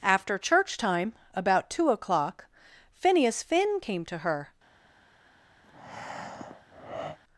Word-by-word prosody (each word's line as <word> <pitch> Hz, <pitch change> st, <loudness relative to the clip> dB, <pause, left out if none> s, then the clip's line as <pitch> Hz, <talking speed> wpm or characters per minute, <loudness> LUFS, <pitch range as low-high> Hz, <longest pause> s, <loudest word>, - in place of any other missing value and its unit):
After 190 Hz, +1 st, +3 dB
church 345 Hz, -, +3 dB
time, 185 Hz, +3 st, -1 dB, 0.2 s
about 190 Hz, -1 st, +2 dB
two 335 Hz, -4 st, +1 dB
o'clock, 230 Hz, -5 st, -1 dB, 0.5 s
Phineas 290 Hz, -11 st, +3 dB
Finn 395 Hz, +4 st, +1 dB
came 180 Hz, -, -5 dB
to 175 Hz, -1 st, -9 dB
her. 155 Hz, -4 st, -4 dB
205 Hz, 90 wpm, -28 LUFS, -, 0.5 s, After